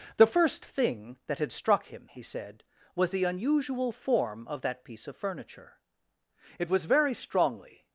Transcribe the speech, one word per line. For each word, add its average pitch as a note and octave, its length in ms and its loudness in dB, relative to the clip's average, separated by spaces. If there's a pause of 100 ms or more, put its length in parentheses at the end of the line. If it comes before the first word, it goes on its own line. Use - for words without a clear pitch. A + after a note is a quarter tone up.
(180)
The A3 100 10
first E4 400 2
thing B2 600 -4
that C#3+ 120 -4
had D3+ 140 -2
struck - 340 2
him, F#2+ 240 -16
he B2 120 -14
said, G#2+ 420 -6 (320)
was F3+ 140 2
the F#3+ 140 0
unusual B3 680 0
form A#2 580 -2
of C#3+ 140 -6
that B2+ 220 -4
piece A#2 240 -10
of C3 80 -12
furniture. D3+ 580 -10 (840)
It E3 120 -4
was F3 160 2
very C#4 280 2
strongly B2 680 0 (120)